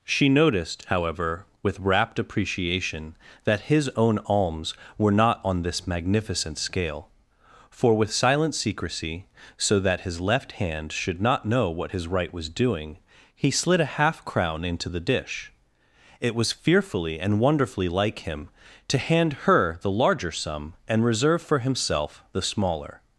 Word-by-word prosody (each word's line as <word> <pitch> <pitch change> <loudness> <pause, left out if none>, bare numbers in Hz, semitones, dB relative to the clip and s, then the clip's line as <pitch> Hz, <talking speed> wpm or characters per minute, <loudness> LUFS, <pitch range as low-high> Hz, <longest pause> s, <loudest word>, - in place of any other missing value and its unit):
She 145 - +4
noticed, 135 - +3
however, 85 0 -2 0.2
with 100 -2 -2
rapt 100 +5 +2
appreciation 90 -7 -3 0.3
that 105 +2 +1
his 150 -2 +4
own 110 -2 +2
alms 90 -6 0 0.2
were 105 -1 +3
not 115 +3 +4
on 90 -2 -1
this 90 +1 -4
magnificent 90 -2 -2
scale, 85 -6 -3 0.6
for 115 -3 +3
with 110 -1 +1
silent 140 +4 +3
secrecy, 85 -5 -4 0.3
so 105 -2 +3
that 90 -2 +1
his 90 -3 -7
left 110 +8 0
hand 80 -5 -5
should 95 -1 -3
not 115 -1 +2
know 115 -4 +2
what 85 +5 -7
his 90 -5 -5
right 90 -1 -2
was 85 -3 -7
doing, 80 -6 -2 0.3
he 140 - 0
slid 170 +6 +4
a 150 - -2
half 150 +2 +2
crown 80 0 -2
into 85 +1 -4
the 90 -1 -6
dish. 85 - -2 0.7
It 120 -2 -1
was 115 -2 +1
fearfully 155 - +1
and 105 +4 0
wonderfully 130 - +2
like 100 +4 0
him 75 -2 -9 0.4
to 140 - +2
hand 165 0 +1
her 85 - +4
the 100 - -1
larger 95 - +2
sum 75 +1 -6
and 110 0 +2
reserve 150 +9 +3
for 155 -3 +1
himself 130 - -1
the - - -2
smaller... - - -3
100 Hz, 155 wpm, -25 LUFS, 85-120 Hz, 0.7 s, She